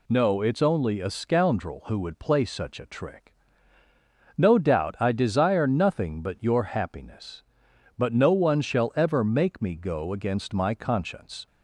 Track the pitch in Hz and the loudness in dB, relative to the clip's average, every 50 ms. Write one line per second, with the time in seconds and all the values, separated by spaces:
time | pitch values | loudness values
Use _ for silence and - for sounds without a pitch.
0 | _ - 113 127 123 107 98 98 104 113 - - 151 151 165 160 131 113 104 101 | _ 0 2 4 4 4 2 2 0 0 2 2 2 2 2 2 0 0 -2 -2
1 | 90 101 - - - - 165 170 185 180 131 90 - 82 69 - - - 113 101 | -4 -6 -6 -8 -4 0 2 2 4 2 2 0 -4 -8 -12 -12 -6 -4 -4 -4
2 | 90 85 80 _ - - 151 147 123 - - - 92 85 - - - _ - - | -4 -6 -8 _ -2 0 0 0 0 -2 -4 -10 -10 -10 -10 -16 -18 _ -14 -12
3 | - - - - _ _ _ _ _ _ _ _ _ _ _ _ _ _ _ _ | -12 -14 -14 -18 _ _ _ _ _ _ _ _ _ _ _ _ _ _ _ _
4 | _ _ _ _ _ _ _ - 151 208 240 233 147 147 131 95 78 78 - - | _ _ _ _ _ _ _ 2 4 6 6 6 4 4 2 2 2 -2 -4 0
5 | 117 123 120 110 127 113 95 135 156 185 196 175 151 131 131 147 190 202 - - | 0 0 2 2 0 0 2 2 2 4 2 2 2 2 2 2 2 2 0 -2
6 | 95 80 78 80 80 95 90 _ 107 117 117 123 110 - - 113 95 - - 76 | -6 -4 -6 -6 -6 -6 -8 _ 0 0 2 2 0 -2 -4 -4 -4 -4 -8 -16
7 | 65 62 - - - - - - _ _ _ _ _ _ _ _ _ _ _ - | -16 -16 -20 -20 -20 -20 -20 -20 _ _ _ _ _ _ _ _ _ _ _ -2
8 | 123 120 117 120 135 156 190 196 180 160 147 151 135 - - 123 113 120 - 151 | -2 2 4 4 4 4 4 4 2 2 2 0 -2 0 0 0 0 0 0 0
9 | 160 165 156 135 110 107 110 139 175 190 - - 113 92 85 82 90 95 82 78 | 0 2 2 0 0 2 2 2 0 0 -2 -4 -6 -4 -4 -6 -6 -6 -4 -4
10 | 78 87 101 101 98 98 95 101 - - - 95 92 101 113 _ - - 120 110 | -4 -6 -6 -4 -4 -4 -4 -4 -4 -4 -4 -2 -2 -2 -2 _ -4 -2 -2 -2
11 | - - - - - - - - - _ _ _ | -2 -6 -12 -16 -18 -18 -18 -18 -18 _ _ _